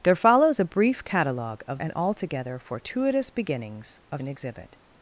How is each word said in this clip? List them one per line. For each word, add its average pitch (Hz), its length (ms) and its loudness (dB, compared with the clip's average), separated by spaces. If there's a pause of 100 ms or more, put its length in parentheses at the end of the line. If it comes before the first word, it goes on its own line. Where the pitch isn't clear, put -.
There 180 120 6
follows 262 440 6
a 190 60 2
brief 220 380 2
catalogue 123 640 -2
of 135 100 -6
and 151 200 -6
altogether 147 640 -4
fortuitous 262 720 -2
beginnings 117 680 -6 (120)
of 139 100 -6
an 135 80 -6
exhibit. - 520 -10 (220)